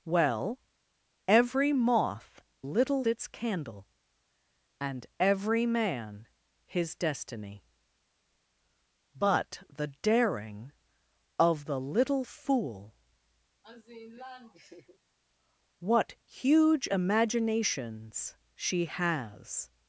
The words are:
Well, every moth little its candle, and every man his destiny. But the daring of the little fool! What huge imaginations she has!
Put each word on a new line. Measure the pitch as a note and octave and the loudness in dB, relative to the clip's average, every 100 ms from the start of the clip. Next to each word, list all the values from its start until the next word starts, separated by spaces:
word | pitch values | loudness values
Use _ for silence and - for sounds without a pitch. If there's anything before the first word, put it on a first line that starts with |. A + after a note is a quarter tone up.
Well, | E3 E3+ D3 A2 D#3 C4 _ _ _ _ _ _ - | 2 2 4 2 -4 -6 _ _ _ _ _ _ 4
every | A3 A#3+ C4 C#4+ | 4 6 0 2
moth | C#4 A#3 A#3 B2 G2+ - - _ _ | 2 4 4 2 -4 -12 -20 _ _
little | C#3 F3+ C4 C#4 | -4 0 2 2
its | A#3 A#3 - | 0 -2 -8
candle, | - A#3 F#3 B2 G2+ - _ _ _ _ _ _ _ _ _ | -6 -4 -2 -6 -10 -18 _ _ _ _ _ _ _ _ _
and | C#3+ C3 - _ | -6 -6 -12 _
every | F#3+ G3 G3+ A3+ A#3 | 2 2 0 0 2
man | A#3 G#3+ B2+ G#2+ G#2 A2+ _ _ _ | 0 0 -2 -6 -12 -16 _ _ _
his | _ F3+ E3+ | _ -4 -4
destiny. | - D#3+ C#3+ - A2+ G#2 G2 _ _ _ _ _ _ _ _ _ _ _ _ _ _ _ | -2 -4 -4 -10 -10 -10 -14 _ _ _ _ _ _ _ _ _ _ _ _ _ _ _
But | C3+ G3+ D3 - - - | 0 2 2 0 -10 -16
the | - D3 - | -6 -6 -2
daring | G#3+ A#3 A#3 A#2 G#2+ G#2 B2+ _ _ _ _ _ _ - | 2 4 2 0 -6 -12 -14 _ _ _ _ _ _ 2
of | E3+ D#3 C#3+ | 4 4 -2
the | C3+ | -4
little | C3+ F#3 C4 C#4 | 0 0 2 0
fool! | B3+ - - C4 D#3 G2 G#2 _ _ _ _ _ _ _ A3 A#3+ A3 A#3 A3+ A#3+ C4 B3+ A#3 E3 - F3 - _ _ _ _ _ _ _ _ _ | -2 -8 0 0 0 -8 -16 _ _ _ _ _ _ _ -20 -20 -20 -18 -16 -16 -16 -16 -20 -20 -20 -20 -20 _ _ _ _ _ _ _ _ _
What | F3 A#3 - - | 0 2 2 -8
huge | _ - B3+ D#4+ D#4 D#4 - | _ -4 4 6 6 4 0
imaginations | F#3+ F3+ G#3+ A3+ A#3 A3+ A3 G#3+ - A#2 A2 A2 - - - _ | 0 2 2 2 0 0 0 0 -4 -6 -10 -10 -10 -10 -14 _
she | - - F3+ E3+ | -8 -2 -2 -2
has! | - F3 D#3 A2+ G#2+ - - - _ | -2 0 0 -4 -12 -10 -10 -10 _